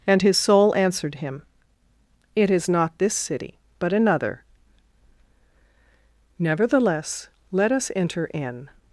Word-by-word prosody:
And 195 -1 +5
his 195 -2 +5
Soul 205 +2 +6
answered 180 -6 0
him, 140 -1 -9 0.9
'It 205 -2 +3
is 180 -2 +1
not 165 -2 0
this 200 +3 +1
city, - - -5 0.2
but 175 -1 -2
another. 210 0 +1 1.9
Nevertheless 180 - 0 0.2
let 200 +5 +1
us 265 -1 -1
enter 170 -3 -2
in. 135 -2 -9
185 Hz, 115 wpm, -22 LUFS, 160-205 Hz, 1.9 s, Soul